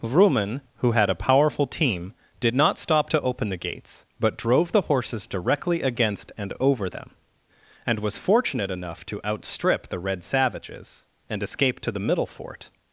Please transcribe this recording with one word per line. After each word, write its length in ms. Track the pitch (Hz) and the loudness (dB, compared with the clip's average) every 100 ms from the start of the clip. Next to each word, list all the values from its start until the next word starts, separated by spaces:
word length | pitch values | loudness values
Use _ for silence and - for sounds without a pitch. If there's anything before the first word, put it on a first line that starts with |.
Vrooman, 600 | 120 139 202 123 101 131 _ _ | 2 6 6 4 0 -4 _ _
who 160 | 123 | 2
had 160 | 113 98 | 4 2
a 60 | |
powerful 520 | 92 - 135 151 - 143 | 2 4 4 4 0 -4
team, 460 | - 143 90 90 - _ _ | 0 0 0 -6 -12 _ _
did 160 | 117 | 0
not 220 | 123 160 - | 4 2 2
stop 320 | - 156 147 | 0 0 2
to 100 | 156 | 0
open 280 | 127 123 107 | 0 -2 -4
the 80 | 92 | -2
gates, 480 | 87 - - - - _ | -6 -8 -12 -18 -20 _
but 180 | 107 - | 0 0
drove 340 | 113 131 175 | 2 2 4
the 100 | 214 | 0
horses 460 | - 135 - 110 - | 2 0 0 -8 -4
directly 540 | 95 98 143 - 170 | -4 0 0 0 0
against 500 | 131 120 110 101 - - | -2 2 0 0 -8 -8
and 160 | 98 - | -8 0
over 300 | 135 123 95 | 2 2 -4
them, 220 | - - _ _ _ _ _ _ _ | -6 -14 _ _ _ _ _ _ _
and 140 | - 110 | -2 0
was 180 | 104 - | -2 -2
fortunate 540 | - 226 233 123 98 | 2 2 2 -4 -4
enough 340 | 90 87 82 | -4 -8 -10
to 160 | - 101 | -10 -8
outstrip 680 | 104 107 - - 180 123 - | -4 -4 -6 -2 0 -2 -4
the 100 | 92 | -6
red 240 | 95 95 | -4 -4
savages, 840 | - 135 131 90 - - - - - _ _ | 0 2 0 -2 -12 -14 -14 -16 -20 _ _
and 140 | 104 | -4
escape 400 | 98 - 131 - | -4 2 0 2
to 100 | - | -4
the 80 | 98 | -2
middle 280 | 107 151 117 | 0 0 -2
fort. 440 | - - - - _ _ | -6 -12 -12 -18 _ _